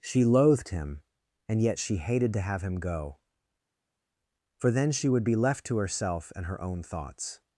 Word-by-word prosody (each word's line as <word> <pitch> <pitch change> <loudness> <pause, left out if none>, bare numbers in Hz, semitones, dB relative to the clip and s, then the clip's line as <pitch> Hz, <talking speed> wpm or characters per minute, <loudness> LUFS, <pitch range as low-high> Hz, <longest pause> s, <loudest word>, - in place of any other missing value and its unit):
She 125 -1 +3
loathed 130 +1 +6
him, 75 -6 -8 0.4
and 110 0 0
yet 115 -1 +2
she 105 - -1
hated 120 +5 0
to 105 - -1
have 95 -1 -4
him 90 -2 -4
go; 80 -5 -6 1.4
for 125 - +2
then 135 +5 +2
she 140 0 +1
would 125 -3 +3
be 115 -1 +2
left 130 +4 +1
to 120 - -1
herself 95 -4 -3
and 95 -2 -8
her 90 -1 -7
own 90 -2 -6
thoughts. - - -9
105 Hz, 180 wpm, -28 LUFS, 90-125 Hz, 1.4 s, loathed